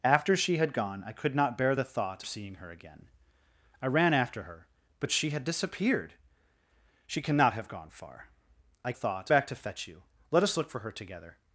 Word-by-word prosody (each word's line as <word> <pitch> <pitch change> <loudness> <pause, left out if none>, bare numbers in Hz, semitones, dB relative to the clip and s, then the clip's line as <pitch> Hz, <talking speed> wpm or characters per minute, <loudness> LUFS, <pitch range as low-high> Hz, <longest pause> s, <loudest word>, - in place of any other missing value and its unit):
After 150 +8 +5
she 180 -2 +2
had 160 -2 +1
gone 100 -5 -4
I 105 - -9
could 140 +5 -3
not 145 -4 +2
bear 130 +1 +3
the 135 -1 0
thought 100 -6 -5
seeing 100 -2 -9
her 90 -2 -16
again. 85 - -19 0.7
I 130 - -4
ran 160 +5 +5
after 125 -5 +1
her, 85 -1 -17 0.3
but - - -4
she 155 - +3
had 150 0 -4
disappeared! 190 +7 -1 0.9
She - - -3
cannot 145 -6 +4
have 110 -2 -8
gone - - -13
far. - - -18 0.5
I - - -3
thought 95 0 -5
back - - +5
to - - -7
fetch - - -9
you. - - -20 0.3
Let 170 +5 +5
us 205 0 +2
look 160 - -1
for 130 - -8
her 110 0 -9
together." 85 -5 -14
130 Hz, 200 wpm, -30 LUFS, 100-155 Hz, 0.9 s, After